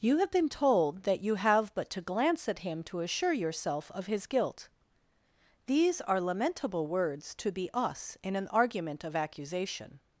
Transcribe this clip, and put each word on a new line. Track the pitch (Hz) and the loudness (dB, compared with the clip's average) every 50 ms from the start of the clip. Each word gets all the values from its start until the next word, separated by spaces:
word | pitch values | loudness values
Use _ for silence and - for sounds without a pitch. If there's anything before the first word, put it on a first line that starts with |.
| - | 4
You | 226 277 | 4 4
have | 320 392 392 | 4 2 4
been | - 370 330 285 | 4 2 2 2
told | - - 294 277 247 185 160 147 156 190 - | 0 2 4 6 6 6 4 2 0 -2 0
that | 202 190 - | 0 0 0
you | 190 214 220 | 0 -2 -2
have | 190 190 220 208 220 220 202 _ | 2 4 6 6 6 4 0 _
but | 196 - - | -6 -6 -4
to | - 190 | -8 -8
glance | 170 - 185 214 262 330 339 - - - | -6 -4 -2 2 2 2 2 0 -2 -4
at | 190 - | -4 -4
him | 170 185 160 160 160 | -4 -6 -6 -6 -6
to | - - 175 | -6 -4 -4
assure | 170 170 - - 359 359 330 | -4 -2 -2 0 0 0 0
yourself | 247 170 160 160 - - 170 143 147 - - | 0 -2 -2 -2 -2 -4 -2 -4 -4 -6 -8
of | - 196 180 | -10 -8 -4
his | 190 214 202 - | -4 -4 -4 -4
guilt. | - 269 254 196 135 - - - - _ _ _ _ _ _ _ _ _ _ _ _ _ _ _ _ _ _ _ | 0 2 2 2 2 -2 -10 -18 -20 _ _ _ _ _ _ _ _ _ _ _ _ _ _ _ _ _ _ _
These | - 269 302 339 359 339 - | 2 4 4 4 4 2 0
are | - - 190 190 | 0 2 2 2
lamentable | 175 180 180 196 240 330 359 - - 226 185 170 156 | 2 0 0 0 0 -2 -2 -2 -4 -2 0 -2 -2
words | 151 170 185 180 156 143 147 - - - | 0 2 2 2 0 -2 -4 -10 -14 -14
to | - - 214 | -4 -4 -4
be | 175 190 185 - | -2 -2 -6 -2
us | - 240 247 180 - - - - - - - | -2 -2 -2 -2 -4 -6 -12 -14 -14 -8 -6
in | 190 196 | -4 -2
an | 196 196 - | -2 -4 2
argument | - 220 240 240 - 190 165 156 147 - - | 4 4 4 4 2 -4 -4 -4 -6 -6 -8
of | 160 151 | -4 -2
accusation. | 160 156 156 - - 143 143 175 180 190 190 - - 110 - - 139 _ _ _ _ | -2 -2 -2 -6 -12 -10 -6 -4 -4 -4 -4 -6 -10 -12 -16 -18 -20 _ _ _ _